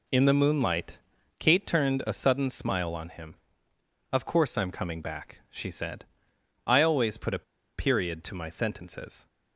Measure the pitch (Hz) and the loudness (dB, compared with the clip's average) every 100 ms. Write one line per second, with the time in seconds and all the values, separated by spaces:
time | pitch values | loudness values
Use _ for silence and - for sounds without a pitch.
0 | _ 127 139 143 143 151 104 85 - - | _ 4 6 6 4 4 2 0 -4 -18
1 | _ _ _ _ - 180 - 165 139 135 | _ _ _ _ 4 4 2 0 2 0
2 | - - 139 127 135 - - 92 87 82 | -2 0 2 2 -2 -2 -2 0 -2 -4
3 | 82 - 80 - _ _ _ _ _ _ | -8 -12 -14 -16 _ _ _ _ _ _
4 | _ 131 - 170 151 - 92 - 90 82 | _ -4 0 2 2 0 -2 -2 -4 -4
5 | 78 76 - - _ - 95 - 85 - | -6 -8 -12 -20 _ -10 -8 -6 -8 -8
6 | - _ _ _ _ _ - 127 160 147 | -16 _ _ _ _ _ 2 4 4 2
7 | 113 - - 95 _ _ _ - 139 120 | 0 0 -4 -4 _ _ _ -4 2 2
8 | 90 82 - 92 82 - 110 - 87 - | 0 -4 -8 -8 -8 -4 -4 -4 -12 -12
9 | 73 - - _ _ | -12 -14 -18 _ _